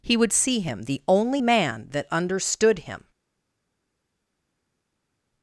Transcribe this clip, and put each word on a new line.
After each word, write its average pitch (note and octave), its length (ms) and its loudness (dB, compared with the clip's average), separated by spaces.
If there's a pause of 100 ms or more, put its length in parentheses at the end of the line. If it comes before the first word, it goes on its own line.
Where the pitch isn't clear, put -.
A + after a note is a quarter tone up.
He A#3 160 0
would A3+ 160 2
see B3 280 0
him D#3 220 -6
the C3+ 240 -4
only A#3+ 360 2
man D#3+ 500 0
that C#3+ 220 -4
understood F3+ 680 0
him! - 260 -14 (2500)